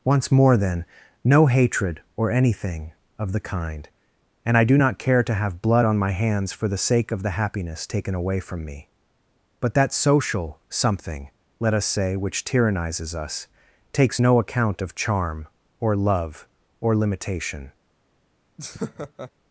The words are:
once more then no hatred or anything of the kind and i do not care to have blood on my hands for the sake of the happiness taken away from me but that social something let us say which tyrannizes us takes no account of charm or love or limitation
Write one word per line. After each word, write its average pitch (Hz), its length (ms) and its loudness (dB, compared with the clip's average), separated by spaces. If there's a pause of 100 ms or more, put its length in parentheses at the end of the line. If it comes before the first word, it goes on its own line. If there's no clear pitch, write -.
once 135 280 2
more 135 260 6
then 92 280 -2 (380)
no 147 220 6
hatred 120 560 2 (140)
or 110 160 0
anything 95 640 -2 (260)
of 98 140 -4
the 90 60 -2
kind 80 480 -6 (560)
and 117 140 2
i 117 60 4
do 123 140 4
not 127 220 2
care 127 260 2
to 113 100 -2
have 95 280 -4
blood 117 240 4
on 107 140 2
my 98 140 0
hands 101 400 -2
for - 160 -4
the 98 100 -2
sake 120 320 0
of 98 140 -4
the 101 80 -2
happiness 87 560 -4
taken 98 260 -4
away 92 260 -2
from 87 240 -8
me 71 260 -12 (680)
but 120 140 -2
that 139 180 2
social 120 680 0 (100)
something 82 640 -4 (260)
let 110 160 0
us 104 120 0
say 95 300 -2
which 95 280 -4
tyrannizes 85 720 0
us - 320 -8 (440)
takes 131 300 2
no 123 180 6
account 110 440 0
of 90 140 -8
charm 82 520 -4 (320)
or 110 160 0
love 92 500 0 (360)
or 113 140 2
limitation 92 760 -4 (1800)